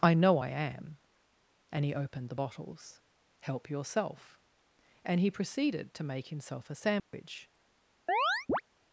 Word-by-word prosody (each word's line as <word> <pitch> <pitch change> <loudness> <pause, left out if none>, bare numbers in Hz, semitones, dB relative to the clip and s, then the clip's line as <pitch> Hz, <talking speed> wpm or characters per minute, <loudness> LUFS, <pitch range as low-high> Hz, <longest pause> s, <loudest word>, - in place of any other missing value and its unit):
"I 170 -1 +10
know 180 0 +8
I 125 -3 -1
am," 150 +1 -4 0.7
and 145 -1 +1
he 145 - +1
opened 140 -3 -4
the 125 - -8
bottles. 135 -5 -7 0.4
"Help 135 +2 -6
yourself," 145 +9 -3 0.6
and 175 -1 +3
he 200 +1 +5
proceeded 275 - -1
to 165 - -7
make 130 -3 -5
himself 150 -1 -8
a 150 - -7
sandwich. 205 +5 -2
150 Hz, 130 wpm, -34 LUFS, 135-180 Hz, 0.7 s, I